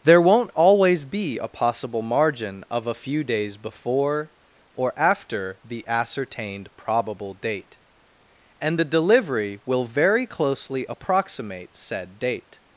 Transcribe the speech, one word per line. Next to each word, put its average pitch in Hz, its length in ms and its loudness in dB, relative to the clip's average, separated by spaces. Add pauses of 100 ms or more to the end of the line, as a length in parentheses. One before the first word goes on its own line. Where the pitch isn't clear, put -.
There 170 180 8
won't 202 300 4
always 180 540 4
be 156 320 -4
a - 100 -6
possible 117 540 -2
margin 117 720 -2
of 117 160 -4
a 117 80 -4
few 147 280 -6
days 104 340 -2
before 139 760 -4 (400)
or 127 240 -2
after 107 680 -2
the 117 240 -10
ascertained 117 880 -6
probable 104 580 -4
date 98 460 -8 (800)
and 156 160 -2
the 165 100 2
delivery 151 800 2
will 127 200 0
very 180 420 2
closely 135 600 -2
approximate 113 880 -4
said 95 420 -8
date. 120 400 -4 (180)